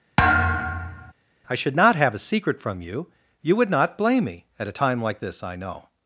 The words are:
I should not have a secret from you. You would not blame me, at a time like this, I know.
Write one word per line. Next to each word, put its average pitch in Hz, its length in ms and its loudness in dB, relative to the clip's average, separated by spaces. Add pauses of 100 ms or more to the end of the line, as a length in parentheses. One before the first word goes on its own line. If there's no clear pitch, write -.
(1500)
I 127 60 -2
should 131 200 -4
not 202 200 6
have 139 180 2
a 101 60 -8
secret 202 400 -2
from 95 220 -6
you. 101 300 -8 (300)
You 165 140 2
would 226 140 2
not 156 280 0
blame 226 260 2
me, 87 220 -8 (120)
at 104 100 -4
a 101 40 -6
time 127 320 -2
like 107 200 -2
this, 98 220 -8
I 90 140 -8
know. 90 320 -10 (180)